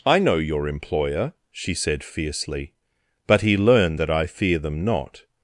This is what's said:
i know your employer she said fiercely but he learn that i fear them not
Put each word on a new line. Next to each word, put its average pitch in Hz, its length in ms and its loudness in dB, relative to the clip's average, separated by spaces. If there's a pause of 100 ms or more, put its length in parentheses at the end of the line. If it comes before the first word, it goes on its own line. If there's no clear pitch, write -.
i 185 140 4
know 135 180 2
your 76 300 -2
employer 73 640 -4 (180)
she - 220 -8
said 73 300 -4
fiercely 73 720 -8 (540)
but 107 140 6
he 107 140 4
learn 101 420 4
that 80 140 -2
i 80 160 0
fear 87 320 0
them 76 260 -4
not 98 400 -4 (200)